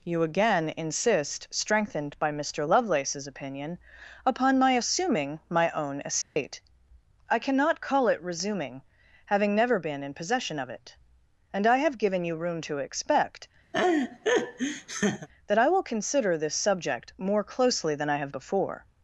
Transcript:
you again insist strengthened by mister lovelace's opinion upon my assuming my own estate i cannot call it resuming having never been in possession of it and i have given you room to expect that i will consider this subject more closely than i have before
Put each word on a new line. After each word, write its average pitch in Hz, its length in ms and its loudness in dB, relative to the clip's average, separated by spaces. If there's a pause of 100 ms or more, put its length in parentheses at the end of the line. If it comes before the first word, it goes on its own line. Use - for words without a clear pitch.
you 170 200 0
again 165 540 2
insist 160 720 0
strengthened 208 640 -2
by 151 140 0
mister 147 340 -4
lovelace's 151 640 2
opinion 139 500 -8 (480)
upon 262 320 2
my 262 200 6
assuming 180 640 0 (100)
my 170 220 4
own 156 340 -4
estate - 560 -6 (680)
i 233 100 2
cannot 277 440 0
call 262 260 2
it 180 140 0
resuming 170 600 -6 (440)
having 202 280 2
never 233 240 4
been 151 240 -4
in 139 120 -8
possession 170 440 -4
of 127 120 -6
it - 260 -16 (560)
and 202 140 0
i 240 100 6
have 277 220 0
given 190 260 0
you 165 120 -4
room 170 260 -4
to 147 160 -6
expect - 680 -2 (2000)
that 208 120 4
i 247 80 6
will 359 160 4
consider 214 540 0
this 151 180 -2
subject 160 640 -2
more 202 260 0
closely 214 540 0
than 147 120 -2
i 147 100 0
have 139 140 -6
before - 520 -4 (200)